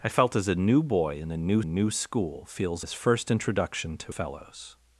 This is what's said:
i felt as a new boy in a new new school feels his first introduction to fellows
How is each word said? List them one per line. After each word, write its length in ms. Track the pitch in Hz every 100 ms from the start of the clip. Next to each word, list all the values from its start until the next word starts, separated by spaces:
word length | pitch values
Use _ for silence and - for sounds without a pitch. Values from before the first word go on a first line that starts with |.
i 60 | 113
felt 260 | - 127
as 120 | 113 98
a 80 |
new 260 | 90 98 135
boy 380 | 160 98 78 71
in 100 | 80
a 80 | 82
new 240 | 82 107
new 240 | 82 85 107
school 560 | - - 120 85 65
feels 400 | - - 92 85
his 120 | -
first 380 | - 123 117 -
introduction 680 | 110 - 98 87 - 82 78
to 160 | -
fellows 680 | - 76 69 - - - - _